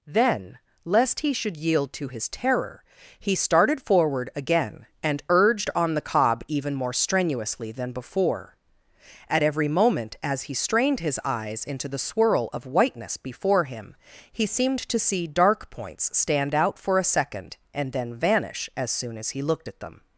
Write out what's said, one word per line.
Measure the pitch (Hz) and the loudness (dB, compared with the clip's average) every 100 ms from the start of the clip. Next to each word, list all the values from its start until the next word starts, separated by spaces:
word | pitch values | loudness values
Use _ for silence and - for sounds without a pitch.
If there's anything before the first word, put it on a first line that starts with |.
Then, | - 175 254 120 92 123 _ _ | -2 2 2 0 -8 -18 _ _
lest | 165 208 254 - | 0 2 2 0
he | 302 | -2
should | 262 214 156 | -2 -4 -4
yield | 160 156 139 | 0 0 0
to | - 135 | -6 -8
his | 123 - | -6 -8
terror, | - 254 233 107 - _ - - - | -2 0 0 0 -10 _ -20 -20 -8
he | - | -2
started | 190 - 165 214 294 | -2 4 4 4 2
forward | - 185 156 135 123 | 4 4 4 0 -4
again, | - 135 170 113 - - _ | -8 0 0 0 -8 -20 _
and | 151 143 - | -2 -2 2
urged | 175 208 220 - | 4 6 2 -2
on | 170 165 | 0 0
the | 151 | 0
cob | - 156 127 117 - | 2 4 4 2 -2
even | 147 143 | -2 -2
more | 139 123 | -2 -2
strenuously | 123 - 190 180 127 107 - 113 | -2 0 2 2 0 -4 -6 -8
than | 117 127 | -6 -6
before. | 123 - 190 180 101 92 _ _ _ _ _ - - - | -6 -4 0 2 0 -6 _ _ _ _ _ -20 -20 -2
At | 156 | 2
every | 151 147 147 | 2 2 0
moment, | 160 233 156 110 - | 4 4 2 -4 -8
as | 147 139 | -4 -4
he | - | -4
strained | 127 - 226 277 269 | -6 0 0 2 0
his | 165 139 | -2 -2
eyes | 135 117 110 110 | -4 -4 -4 -8
into | - 135 139 | -6 -6 -6
the | 135 | -4
swirl | - - 226 160 117 | -4 2 4 4 0
of | 143 | -6
whiteness | 131 147 254 - 101 - | -2 2 2 -2 -10 -8
before | 135 - 196 196 | -8 -4 2 2
him, | 143 113 95 - - - - | 2 -8 -14 -20 -20 -20 -16
he | - | -4
seemed | 214 - 254 262 | -2 2 0 0
to | - 233 | -2 -2
see | - 190 165 | 0 -2 -2
dark | 147 185 214 - | 4 4 4 -6
points | - 98 - - - | -12 -12 -4 -2 0
stand | - 147 143 | 0 0 2
out | 147 175 - | 2 0 -2
for | - 190 | 0 2
a | |
second | 180 160 135 101 90 - _ | 2 0 -2 -6 -12 -20 _
and | 139 135 | -6 -2
then | 127 120 | -2 -4
vanish | 117 170 214 107 - - - | -2 2 2 0 -8 -8 -6
as | 123 | -4
soon | - 123 110 | -4 -6 -6
as | 107 | -6
he | 135 | -4
looked | 143 160 - | -2 -2 -4
at | - | -12
them. | 90 - _ | -14 -14 _